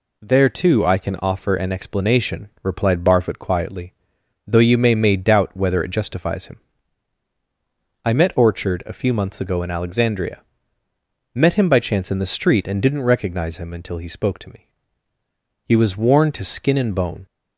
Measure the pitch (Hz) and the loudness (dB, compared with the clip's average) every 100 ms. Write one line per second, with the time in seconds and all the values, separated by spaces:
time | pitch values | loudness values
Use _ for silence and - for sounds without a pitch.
0 | _ _ 104 131 135 - 180 127 82 98 | _ _ 0 4 4 2 2 4 2 0
1 | - 95 95 95 - 92 92 92 - 101 | -2 -4 -4 -2 -2 -2 -2 -6 -6 -2
2 | 95 123 - 95 101 _ 98 - 101 87 | 0 0 0 -8 -12 _ -6 -2 0 2
3 | 90 92 87 85 - 90 87 95 90 _ | 2 2 0 -10 -2 -2 -2 -8 -14 _
4 | _ _ _ _ - 113 117 120 120 110 | _ _ _ _ 2 4 6 4 4 2
5 | 107 95 95 107 92 92 95 90 87 101 | 2 2 4 2 2 -2 0 0 -2 -4
6 | - 92 87 90 - - _ _ _ _ | -6 -6 -6 -6 -10 -20 _ _ _ _
7 | _ _ _ _ _ _ _ _ _ _ | _ _ _ _ _ _ _ _ _ _
8 | 113 120 170 - 117 - 98 90 - - | -2 2 2 4 4 2 -4 -4 -8 -4
9 | 127 113 95 - 95 87 87 85 90 95 | -2 -2 -4 -6 -4 -4 -2 -4 -4 -2
10 | 117 98 85 - _ _ _ _ _ _ | -2 -2 -6 -8 _ _ _ _ _ _
11 | _ _ _ 120 160 214 185 131 - 101 | _ _ _ 0 2 2 2 2 2 -2
12 | 92 95 95 - 185 110 - 101 135 143 | -2 -4 -4 -2 0 0 0 0 0 0
13 | 123 123 95 87 82 85 85 87 - 85 | 0 0 0 -4 -6 -8 -10 -12 -8 -8
14 | 82 - 104 92 - - _ _ _ _ | -8 -4 -4 -4 -16 -20 _ _ _ _
15 | _ _ _ _ _ _ - 113 110 92 | _ _ _ _ _ _ 0 2 2 0
16 | 117 139 156 - 98 - - 135 120 95 | 2 4 2 -2 -8 -4 -2 0 -2 -2
17 | 90 73 95 _ _ | -4 -6 -18 _ _